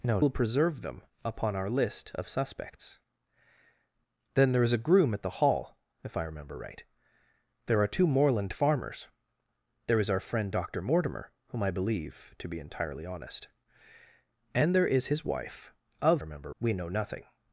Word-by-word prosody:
No, 115 -3 +2
will 145 -2 +5
preserve 135 +5 +1
them - - -9 0.2
upon 110 -2 -2
our 95 +1 -2
list 125 +4 -1
of - - -6
suspects. - - -5 1.3
Then 135 -1 +6
there 125 -1 +5
is 120 0 +4
a 120 - +3
groom 155 - +5
at 100 - -4
the - - -6
Hall, - - +2 0.3
if - - -9
I - - 0
remember 75 -3 -10
right. - - -12 0.8
There 110 -3 +4
are 105 - +4
two 180 - +3
moorland 135 - +3
farmers. 145 +1 0 0.8
There 115 -1 +4
is 105 - +1
our 95 -1 +2
friend 110 -4 -2
Doctor - - -3
Mortimer, 160 0 0 0.2
whom 115 -4 -4
I 100 - +1
believe 95 -3 -4
to - - -8
be 85 -1 -6
entirely 80 +1 -6
honest, 90 -3 -8 1.1
and 170 +5 +4
there 185 0 +6
is 130 -1 +3
his 150 +2 -1
wife, - - -6 0.3
of - - +5
remember 75 -2 -10
we 115 -2 +1
know 90 -2 -5
nothing. 105 +2 -4
115 Hz, 170 wpm, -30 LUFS, 95-135 Hz, 1.3 s, Then